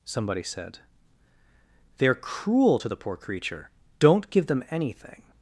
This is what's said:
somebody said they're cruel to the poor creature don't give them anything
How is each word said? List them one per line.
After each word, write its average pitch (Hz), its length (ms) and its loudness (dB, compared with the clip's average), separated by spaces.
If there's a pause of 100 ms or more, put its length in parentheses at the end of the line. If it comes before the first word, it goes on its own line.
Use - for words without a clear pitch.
somebody 101 380 -4
said - 380 -12 (1200)
they're 131 160 4
cruel 220 640 0
to 117 100 -6
the 104 100 -4
poor 98 200 -8
creature - 560 -10 (260)
don't 175 320 6
give 180 160 2
them 131 240 0
anything - 540 -8 (180)